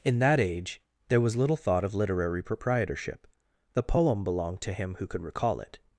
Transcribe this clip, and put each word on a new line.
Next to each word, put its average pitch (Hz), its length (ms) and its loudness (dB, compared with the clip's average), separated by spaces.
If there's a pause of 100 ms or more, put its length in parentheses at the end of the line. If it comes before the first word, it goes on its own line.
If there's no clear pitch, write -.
In 123 140 2
that 139 220 4
age 90 420 -2 (280)
there 120 120 6
was 117 140 2
little 139 220 2
thought 90 260 2
of 98 100 -4
literary 90 480 0
proprietorship. - 840 -4 (480)
The 123 80 2
poem 147 400 2
belonged 90 380 -2
to 107 120 -4
him 95 220 -4
who 92 120 -6
could 85 180 -6
recall 82 360 -2
it. - 200 -16 (180)